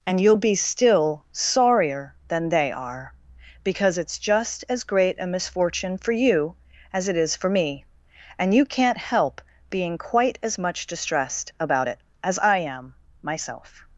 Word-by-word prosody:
And 185 0 +1
you'll 215 +3 +7
be 210 -1 +2
still 160 -8 +3
sorrier 155 - +2
than 165 0 -2
they 155 -5 +2
are, 130 - -10 0.5
because 190 -1 +1
it's 170 -3 -4
just 215 +1 0
as 250 -1 -3
great 190 -2 +1
a 185 - -5
misfortune 185 +1 -2
for 230 - -2
you 225 - +2 0.4
as 190 0 -2
it 195 - 0
is 160 -2 +1
for 185 - -2
me, 155 -8 -1 0.5
and 185 +2 +1
you 275 +5 +6
can't 255 -4 +1
help - - -1 0.3
being 180 -3 -3
quite 240 +8 +1
as 225 -1 -2
much 180 -2 -4
distressed 145 -5 -3
about 135 -6 0
it 120 - -6 0.2
as 185 +1 -1
I 205 -2 +5
am 130 -5 -9 0.3
myself. - - -8
185 Hz, 160 wpm, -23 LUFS, 160-215 Hz, 0.5 s, you'll